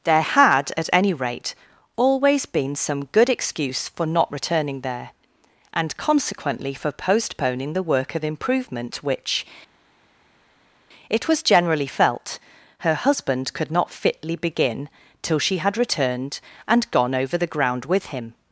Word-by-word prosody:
There 160 -2 +5
had, 155 - +5
at 160 - -2
any 185 +2 +5
rate, 125 -6 -5 0.4
always 270 +2 +3
been 140 +1 -2
some 140 0 -2
good 225 - +5
excuse 140 - -2
for 170 - -4
not 165 +1 +1
returning 145 -2 -2
there, 125 -2 -7 0.6
and 160 -2 -2
consequently 150 - -1
for 150 +2 -3
postponing 145 - -1
the 185 +1 -1
work 135 -5 0
of 165 -1 -4
improvement 155 - -3
which, 135 -2 -1 1.6
it 225 +8 -1
was 320 -2 +3
generally 160 -5 +4
felt, - - 0 0.4
her 160 -1 +1
husband 135 - 0
could 155 -1 -4
not 175 +1 +1
fitly 165 +2 -2
begin 145 -5 -2 0.3
till 155 -2 0
she 190 +4 +1
had 200 +5 0
returned 135 - -1 0.3
and 235 +1 +3
gone 125 +1 +2
over 130 +5 0
the 175 0 -1
ground 125 -6 -1
with 190 +5 0
him. 115 -4 -9
155 Hz, 145 wpm, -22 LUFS, 135-185 Hz, 1.6 s, There